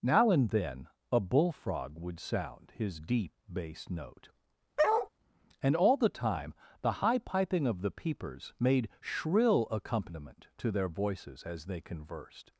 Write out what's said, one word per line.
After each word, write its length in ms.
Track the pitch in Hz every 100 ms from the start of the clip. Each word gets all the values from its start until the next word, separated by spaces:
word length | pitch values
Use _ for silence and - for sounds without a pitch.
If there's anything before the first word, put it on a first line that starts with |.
Now 280 | 123 170 233
and 180 | 165 117
then 380 | 110 80 65 78 _ _
a 80 | 120
bullfrog 760 | 92 131 175 - - 78 67
would 240 | 78 87 85
sound 540 | - 104 78 - -
his 240 | - 107 80
deep 360 | 82 120 90 _ -
bass 380 | 90 82 80 -
note, 400 | 85 64 - - _ _ _ _ - 508 453 - _ _ _ _ _
and 160 | 135 160
all 200 | 196 262
the 140 | 233
time 440 | - 113 85 73 - - _
the 200 | 123 104
high 160 | 214 254
piping 480 | - 190 196 180 135
of 160 | 92
the 80 | 95
peepers 640 | - 160 151 78 65 - _
made 280 | 127 135 113 _
shrill 680 | - - 156 190 240 160 113
accompaniment 760 | 107 - 113 98 82 73 - - -
to 120 | 117
their 180 | 98 92
voices 540 | 85 101 95 - 69
as 240 | 92 85 87
they 160 | 87
conversed. 680 | - 82 76 82 67 - -